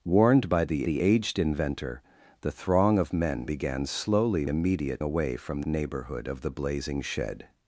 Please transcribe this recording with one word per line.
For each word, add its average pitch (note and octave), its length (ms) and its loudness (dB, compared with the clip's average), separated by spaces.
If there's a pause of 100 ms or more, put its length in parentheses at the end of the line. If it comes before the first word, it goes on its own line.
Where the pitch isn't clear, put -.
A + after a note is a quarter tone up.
Warned A2 460 6
by E2+ 160 4
the D2+ 200 -2
the C#2+ 180 0
aged G#2+ 400 2
inventor, C#2+ 600 -2 (400)
the D2 100 -2
throng F#2+ 480 4
of E2+ 120 0
men D#2 340 -2
began C#2 420 -4
slowly G#2 640 0
immediate D2+ 560 0
away D2+ 360 -2
from D2 300 -6
neighborhood C2+ 640 -4
of C2+ 140 -8
the D2 100 -4
blazing C#2+ 500 -4
shed. G1+ 460 -6 (200)